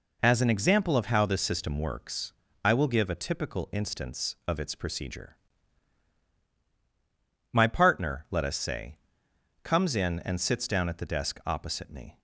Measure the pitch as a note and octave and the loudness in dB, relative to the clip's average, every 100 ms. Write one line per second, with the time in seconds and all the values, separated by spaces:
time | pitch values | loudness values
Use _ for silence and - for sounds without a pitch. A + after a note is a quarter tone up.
0 | _ _ A#2+ A#2 A#2+ G#2 B2 G#3 F#3 C3+ | _ _ 4 4 4 4 4 4 4 2
1 | A2 A2+ G#2 F#2+ - F2+ - D2 D#2 A#1 | 4 2 4 2 0 -4 -2 -2 -2 -6
2 | - - - _ _ _ G#2 A#2 C#3+ A#2 | -10 -10 -10 _ _ _ 2 2 2 2
3 | F#2+ E2+ - - A#2 F#2+ D#2 G2 G#2 - | 0 -4 -6 -6 -4 -6 -4 -4 -6 -6
4 | B1+ - - - - D#2 D2 - E2 - | -8 -6 -8 -6 -4 -4 -4 -6 -6 -6
5 | C2+ - G1+ _ _ _ _ _ _ _ | -8 -10 -16 _ _ _ _ _ _ _
6 | _ _ _ _ _ _ _ _ _ _ | _ _ _ _ _ _ _ _ _ _
7 | _ _ _ _ _ A#2+ A2+ - F3+ - | _ _ _ _ _ 4 4 6 4 4
8 | E2 C2+ - E2+ C#2 - - A#1+ A1 - | -4 -4 -2 -2 0 -4 -6 -6 -8 -18
9 | _ _ _ _ _ _ - E3+ F#3 A#2+ | _ _ _ _ _ _ -2 0 2 2
10 | F2+ E2+ - F#2+ - A#2+ - G2 F2 E2 | 0 0 -2 -4 -2 -2 0 0 0 -4
11 | E2 D#2 C#2+ - - D#2 E2 - D#2+ D2 | -4 -2 -4 -6 -6 -4 -6 -10 -10 -14
12 | A#1 _ | -16 _